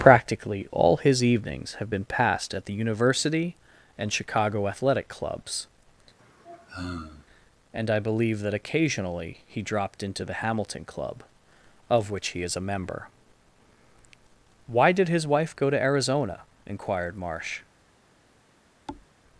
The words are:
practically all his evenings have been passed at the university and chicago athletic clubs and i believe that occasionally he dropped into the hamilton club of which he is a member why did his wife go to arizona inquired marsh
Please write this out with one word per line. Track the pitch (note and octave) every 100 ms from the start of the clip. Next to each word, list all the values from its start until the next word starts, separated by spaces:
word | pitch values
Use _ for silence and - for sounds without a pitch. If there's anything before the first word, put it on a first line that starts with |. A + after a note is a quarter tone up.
practically | C#3 A#2+ - A2 - G2+ -
all | - E2 E2+
his | C#3+ B2+
evenings | A#2+ A#2 E2+ C2 - -
have | G#2+
been | G2+ G#2
passed | - A#2 F2 -
at | F#2+ -
the |
university | G2+ A2+ G#2+ B2 B2 D#3 D#3+ E3+ - _ - - -
and | G#2+
chicago | - - A2+ G#2+ G#2 G2
athletic | G2 C3 A#2 -
clubs | - - - - - - _ _ _ - _ - _ - - - G2 F2+ F2 D#2 D2+ - - _ _ _
and | - A2
i | G#2+
believe | G#2+ A2 A#2 G#2+
that | G#2
occasionally | G#2 - D3+ D#3 - F#2 F2 E2 - -
he | A#2
dropped | G2 G#2+ G2 -
into | G2+ F#2+
the | F#2+
hamilton | F2+ A2+ A2+ G2+ -
club | - - C2+ - - _ _ _ - - _
of | A#2+ G2+
which | G2 -
he | F2+
is | F2 F2+
a | F#2+
member | G2 F2+ - - _ _ _ _ _ _ _ _ - - - _ - _ _ -
why | A#2 D3+
did | F#3 F3+
his | E3+
wife | D3+ D3 E3
go | - C#3
to | C#3
arizona | C3+ C#3+ B2 C#3 A2 - - _ -
inquired | G2 - F#2 F2 G2
marsh | F2 D#2+ - - - _ _ _ _ _ _ _ _ _ _ _ - - _ _ _